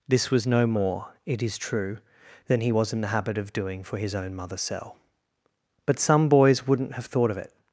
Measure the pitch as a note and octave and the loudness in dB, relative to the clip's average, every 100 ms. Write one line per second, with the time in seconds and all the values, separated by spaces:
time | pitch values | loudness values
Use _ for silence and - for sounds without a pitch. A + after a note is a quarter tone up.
0 | - B2+ - B2+ A#2 A#2+ A#2 G#2+ F#2+ F#2 | 2 0 2 0 2 2 2 2 0 -4
1 | - _ - A#2 A2+ - - A2+ G2 A2 | -10 _ -8 -4 -4 -6 -6 -4 -4 -8
2 | _ _ - - - B2 A#2 A2 A2 A2+ | _ _ -20 -20 -2 0 2 2 0 -2
3 | G#2 G#2+ G2+ G#2+ G2+ - F#2+ F#2+ F#2+ G2+ | -2 -2 -2 -6 -6 -6 -6 -8 -10 -6
4 | G#2 G2 F#2 F#2+ F2+ F#2 - - - - | -4 -4 -6 -10 -10 -8 -8 -8 -10 -20
5 | _ _ _ _ _ _ _ _ - - | _ _ _ _ _ _ _ _ -2 0
6 | - D3+ D#3 C#3+ C3+ B2+ C3 C3 C3 - | 4 4 6 6 6 4 2 0 0 -8
7 | - B2+ A#2 F#2+ - _ _ | -4 0 0 0 -10 _ _